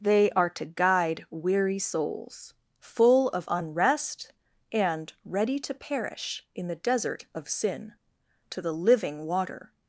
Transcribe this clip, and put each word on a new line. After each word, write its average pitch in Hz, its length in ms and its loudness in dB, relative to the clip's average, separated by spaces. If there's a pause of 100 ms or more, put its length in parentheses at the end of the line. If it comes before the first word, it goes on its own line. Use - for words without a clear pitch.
They 208 280 4
are 175 180 2
to - 160 -8
guide 170 640 2
weary 190 480 0
souls, - 760 -6 (240)
full 247 500 4
of 175 180 -2
unrest, 175 840 -2 (380)
and 165 420 -2 (100)
ready 220 360 -2
to 277 160 -8
perish - 800 -8
in 180 120 -6
the 175 100 -4
desert 226 480 -2 (100)
of 156 140 -10
sin, - 460 -4 (540)
to - 120 -8
the 165 100 -2
living 165 540 2
water. 180 480 -4 (160)